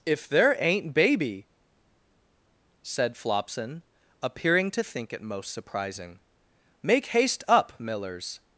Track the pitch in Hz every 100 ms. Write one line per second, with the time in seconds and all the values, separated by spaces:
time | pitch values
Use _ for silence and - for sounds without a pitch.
0 | - 151 - 147 254 - 165 196 160 147
1 | 196 269 131 98 - _ _ _ _ _
2 | _ _ _ _ _ _ _ _ - -
3 | 120 117 117 101 - - 113 160 _ _
4 | _ _ 127 - 165 175 190 226 220 127
5 | 113 - 107 101 - - - 101 98 95
6 | 87 87 _ _ _ _ _ _ 160 254
7 | - 233 254 - - 226 - - 113 107
8 | 98 90 - - _